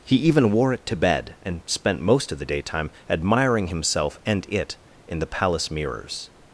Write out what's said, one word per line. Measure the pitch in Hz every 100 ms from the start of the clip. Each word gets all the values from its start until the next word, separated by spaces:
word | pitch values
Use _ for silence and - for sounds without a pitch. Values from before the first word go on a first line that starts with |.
He | -
even | 131 156 151 113
wore | 107 131
it | 123 -
to |
bed, | 85 92 71 - -
and | 98 85 -
spent | - 107 87
most | 85 135 -
of | 71
the |
daytime | 71 73 - 80 78 - -
admiring | 85 90 117 135 113 90
himself | 85 76 82 76 -
and | - 101 -
it | 101 - - - - -
in | 82
the | 78
palace | - 92 85 -
mirrors. | 78 73 55 - - - - -